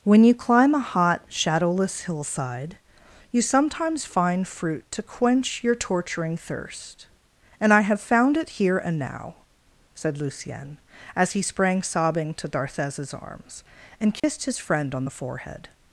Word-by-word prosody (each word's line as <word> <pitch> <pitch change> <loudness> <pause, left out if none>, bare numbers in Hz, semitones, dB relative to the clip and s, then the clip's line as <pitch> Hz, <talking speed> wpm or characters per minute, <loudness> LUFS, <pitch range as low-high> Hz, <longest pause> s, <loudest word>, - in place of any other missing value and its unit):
"When 210 +2 +9
you 240 +1 +9
climb 245 +3 +5
a 295 - +2
hot, 175 -8 +2
shadowless 175 +3 0
hillside, 145 -1 -6 0.5
you 240 -1 +2
sometimes 305 +4 +1
find 180 +1 0
fruit 165 -3 -6
to 215 - -6
quench 250 +3 0
your 235 0 +3
torturing 170 -5 -3
thirst; - - -11 0.5
and 215 0 +4
I 210 0 +9
have 210 0 0
found 240 +7 +4
it 320 0 -2
here 190 -3 +1
and 175 -3 -3
now," 130 -5 -9 0.6
said 155 -2 -4
Lucien, 145 0 -9 0.4
as 185 0 +2
he 200 - -1
sprang 190 0 +1
sobbing 160 -2 -1
to 165 - -8
d'Arthez's 140 -1 -5
arms - - -15 0.4
and 215 -1 +2
kissed 305 +4 -2
his 260 -1 -3
friend 150 - -2
on 130 0 -4
the 135 - -5
forehead. - - -11
185 Hz, 150 wpm, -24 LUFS, 155-235 Hz, 0.6 s, When